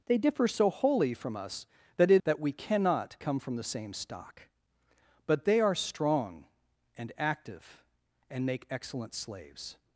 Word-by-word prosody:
They 240 - +3
differ 260 -1 +3
so 215 -2 +3
wholly 260 - +2
from 120 -1 -8
us - - -8 0.3
that 175 +2 +6
it 190 -1 +9
that 155 -1 +1
we 145 -2 -1
cannot 185 +2 0
come 140 -2 -2
from 130 -2 -6
the 115 - -6
same 105 -3 -6
stock. - - -11 0.8
But 155 -2 +2
they 210 +3 +5
are 205 -4 +4
strong 150 - -1 0.5
and 115 -2 -10
active 150 0 -5 0.5
and 130 -1 -4
make 130 -1 -4
excellent 130 -3 -8
slaves. 70 -1 -10
150 Hz, 155 wpm, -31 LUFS, 125-195 Hz, 0.8 s, it